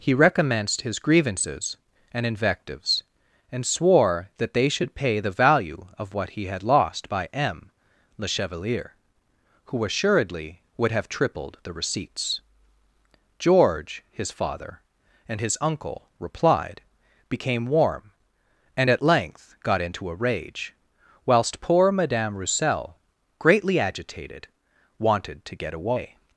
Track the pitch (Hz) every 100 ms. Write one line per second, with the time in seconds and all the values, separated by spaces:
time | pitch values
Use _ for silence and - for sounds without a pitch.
0 | - 131 165 - 147 113 104 - 123 104
1 | - 165 139 92 - 71 - - _ _
2 | _ 120 117 107 107 90 - 71 - -
3 | - _ _ _ _ 127 123 - 170 175
4 | 104 85 90 - 113 120 139 - 123 -
5 | 139 107 101 92 131 151 85 71 90 -
6 | 104 101 92 - 95 95 101 143 82 -
7 | - 98 85 135 139 78 - _ _ _
8 | _ - 101 - 95 87 101 117 - _
9 | _ _ _ _ _ _ - 123 107 -
10 | 202 196 95 85 78 87 _ - 113 110
11 | - - 127 - 71 - - 80 - 107
12 | - - - - _ _ _ _ _ _
13 | _ _ _ _ 170 185 123 80 82 -
14 | _ - 101 - 80 73 - - _ _
15 | _ _ - 110 113 - 156 156 80 -
16 | _ _ 85 - 165 110 78 - _ _
17 | _ _ _ 135 131 120 120 156 127 71
18 | - _ _ _ _ _ _ - 131 123
19 | 147 165 82 - - _ - 95 87 -
20 | 92 85 123 87 - - - _ _ _
21 | _ _ - 117 117 - - 175 190 196
22 | 160 117 110 98 92 - 151 92 58 -
23 | _ _ _ _ 156 208 190 175 98 -
24 | 90 - 71 - - _ _ _ _ _
25 | 110 104 - 73 - 95 78 80 98 123
26 | - _ _